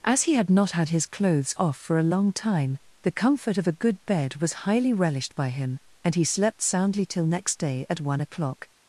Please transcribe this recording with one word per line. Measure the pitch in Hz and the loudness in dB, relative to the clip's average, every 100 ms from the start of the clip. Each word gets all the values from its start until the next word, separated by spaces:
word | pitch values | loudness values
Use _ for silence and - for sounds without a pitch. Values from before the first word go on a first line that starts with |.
As | - 269 | 2 2
he | - | 2
had | 277 185 | 2 4
not | 185 196 | 4 4
had | 170 156 | 0 0
his | 165 | 0
clothes | - - 196 151 135 - | -2 -2 2 2 0 -2
off | 180 139 | -2 -2
for | - 165 | -2 0
a | |
long | 160 185 202 | 2 2 0
time, | - 220 175 135 135 - _ | 0 -2 0 0 -4 -10 _
the | 180 | -6
comfort | - 240 285 - 196 | 0 0 2 0 0
of | 180 | -2
a | |
good | 160 233 190 - | 0 -2 -2 -2
bed | 185 135 143 | 0 0 -2
was | 165 - | -4 -2
highly | 196 226 254 | 0 0 2
relished | 214 170 135 - - | 2 0 0 -6 -4
by | 131 | -4
him, | 131 131 131 - - 175 | -2 -4 -6 -12 -4 -2
and | 175 | 0
he | |
slept | 156 - 208 - | 0 2 0 0
soundly | - 185 196 196 190 | -2 0 0 0 -2
till | 180 160 | 0 0
next | 170 - - | 0 -4 -4
day | 156 131 135 | -4 -4 -4
at | 170 | -4
one | 143 139 | -2 -2
o'clock. | 143 - 143 131 - _ | -4 -4 -6 -6 -16 _